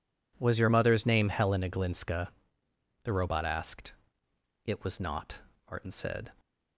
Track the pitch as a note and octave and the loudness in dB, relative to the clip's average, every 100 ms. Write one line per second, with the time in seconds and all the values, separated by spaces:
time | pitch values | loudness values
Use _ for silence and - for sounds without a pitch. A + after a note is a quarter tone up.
0 | _ _ _ _ A#2+ A2+ A2+ A#2 A2+ A2+ | _ _ _ _ 0 4 4 6 6 4
1 | A#2+ A2+ G2+ - G2 G2 F#2 F#2+ F#2 F2+ | 4 2 2 0 0 0 -2 -2 0 0
2 | - F2 F2 _ _ _ _ _ _ _ | 0 -4 -6 _ _ _ _ _ _ _
3 | - F#2+ F2 E2 D#2+ D#2+ - - - - | -4 -2 0 -2 -2 -2 -4 -6 -10 -20
4 | _ _ _ _ _ _ - G2+ F#2+ - | _ _ _ _ _ _ -8 -6 -4 -4
5 | F2 D2+ - - - _ _ - F#2+ - | -4 -6 -8 -18 -18 _ _ -12 -4 -2
6 | - - - _ _ _ _ | -2 -8 -12 _ _ _ _